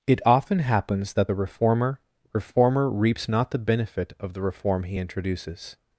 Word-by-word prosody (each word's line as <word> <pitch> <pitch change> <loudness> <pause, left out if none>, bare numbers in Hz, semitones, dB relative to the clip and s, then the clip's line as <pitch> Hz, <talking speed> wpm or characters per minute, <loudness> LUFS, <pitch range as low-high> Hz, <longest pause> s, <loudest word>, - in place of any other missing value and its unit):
It 130 -2 +5
often 135 - +5
happens 100 - 0
that 100 +1 +1
the 100 - -1
reformer 115 +6 0 0.3
reformer 125 +6 +3
reaps 110 +2 0
not 115 +3 +1
the - - -2
benefit 110 -5 -2
of 100 -3 -9
the 95 - -8
reform 95 0 -1
he 95 +2 -6
introduces. 90 -2 -7
105 Hz, 160 wpm, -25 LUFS, 95-125 Hz, 0.3 s, It